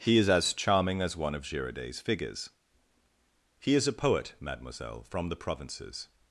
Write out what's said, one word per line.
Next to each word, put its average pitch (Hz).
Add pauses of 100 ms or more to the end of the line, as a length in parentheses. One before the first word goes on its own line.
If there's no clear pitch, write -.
He 117
is 101
as 90
charming 95
as 90
one 76
of 73
Girodet's 64
figures." 76 (1080)
"He 135
is 143
a 135
poet, 98
mademoiselle, 60
from 87
the 82
provinces. - (200)